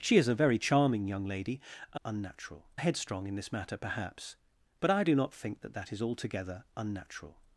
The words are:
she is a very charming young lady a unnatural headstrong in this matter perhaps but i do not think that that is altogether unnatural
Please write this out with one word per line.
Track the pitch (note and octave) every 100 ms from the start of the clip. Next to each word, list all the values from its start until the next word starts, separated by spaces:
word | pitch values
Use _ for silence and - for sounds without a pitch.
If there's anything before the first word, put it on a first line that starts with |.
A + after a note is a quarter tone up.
she | - A3
is | A#2+
a |
very | A2+ D3 A2+
charming | - C#3 C#3+ A2 G2
young | G2 G2
lady | F#2+ F#2+ C3+ - - -
a | -
unnatural | A#2 G#2+ F#2+ - - D2+ _ -
headstrong | D#3+ - - F#2+ G2
in |
this | G2 -
matter | A2 F#2 -
perhaps | G#2 - F2+ - - - _ _ _ _
but | E3+
i | G3
do | F3
not | C#3 C3
think | - A#2 -
that | A2
that | G#2+ G2
is | G2+
altogether | A#2 A#2+ G#2+ G2+ F#2 F#2 - -
unnatural | G#2+ G2 - - D2+ D2 _